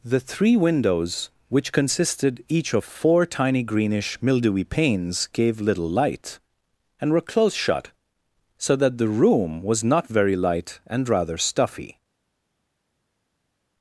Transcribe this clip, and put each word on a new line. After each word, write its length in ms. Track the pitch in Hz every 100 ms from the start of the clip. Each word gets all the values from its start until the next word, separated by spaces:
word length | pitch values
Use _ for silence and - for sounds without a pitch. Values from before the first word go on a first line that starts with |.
The 160 | 117 127
three 380 | - - 214 233
windows, 720 | 170 156 104 87 85 - - _ _
which 220 | 135 -
consisted 720 | - 139 - 170 - 139 123 -
each 240 | 165 -
of 100 | 110
four 440 | - - 156 170 175
tiny 340 | - 131 131
greenish 560 | 117 107 107 104 101 -
mildewy 440 | 120 131 113 98
panes, 640 | 90 - 156 98 87 90 -
gave 340 | - 117 110
little 260 | 107 90 82
light, 520 | 92 143 65 - - _ _ _ _ _ _
and 140 | 147
were 80 | 160
close 320 | - 226 220
shut, 380 | - - 76 - _ _ _ _ _ _ _
so 180 | - 135
that 200 | 135 123
the 100 | 110
room 560 | 107 202 160 87 80
was 220 | 95 113
not 240 | 113 160 -
very 300 | 110 101 92
light 420 | 90 87 - - -
and 220 | 120 123
rather 280 | 101 82 82
stuffy. 600 | - - 120 - 71 - _ _ _ _ _ _ _ _ _ _ _ _ _ _ _ _ _ _